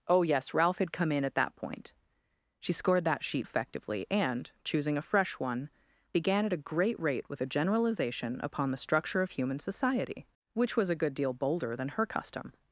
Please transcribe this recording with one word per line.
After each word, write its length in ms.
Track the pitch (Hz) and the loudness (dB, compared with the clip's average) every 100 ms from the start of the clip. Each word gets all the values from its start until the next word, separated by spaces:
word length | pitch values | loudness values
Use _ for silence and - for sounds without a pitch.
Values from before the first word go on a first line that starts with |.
| - | 4
Oh, 160 | 185 | 4
yes, 300 | 170 139 - | 6 2 2
Ralph 260 | 160 170 185 | 2 2 2
had 120 | 185 | -2
come 200 | - 160 | 0 0
in 120 | 143 | 2
at 120 | 139 | 0
that 200 | - - | 0 0
point. 380 | - - - - _ _ _ _ _ _ _ | -2 -8 -8 -12 _ _ _ _ _ _ _
She 140 | - | -4
scored 320 | 170 - 180 | 0 2 2
that 180 | 165 143 | 2 0
sheet 240 | - 139 | -2 -4
effectively, 640 | - - 110 - - 107 92 | -2 -4 -4 -8 -4 -4 0
and, 400 | 202 143 123 160 _ | 0 0 -2 -6 _
choosing 320 | - 156 147 147 | -2 -2 0 -2
a 60 | |
fresh 360 | - 202 190 - | 2 2 2 -2
one, 300 | 131 120 143 _ _ _ _ | -4 -4 -6 _ _ _ _
began 320 | 170 175 196 | 0 2 2
at 80 | 214 | 0
a 140 | 175 - | -2 -2
great 320 | 160 202 233 | 0 0 0
rate 300 | 160 127 - | -2 -2 -4
with 120 | 143 | -4
a 60 | 131 | -2
generalization 960 | 147 170 220 233 220 123 - 117 127 | 0 2 2 2 0 -2 -2 -4 -4
upon 300 | 147 - 135 | -4 -2 -2
the 60 | 131 | -2
structure 460 | - 156 - 190 | 2 2 2 -2
of 80 | 185 | -2
human 280 | - 127 139 | -2 -2 -2
society, 680 | - - 269 254 139 - - _ _ | -6 -2 0 0 -2 -8 -12 _ _
which 240 | 220 240 - | -2 0 2
was 120 | 185 | 2
a 60 | |
good 200 | 160 151 | 2 0
deal 180 | 135 135 | 0 -2
bolder 420 | 123 139 170 117 | 0 0 0 -2
than 140 | 120 135 | -4 -4
her 180 | - 220 | -2 -2
custom. 460 | 156 - - - - _ | -2 -4 -10 -10 -18 _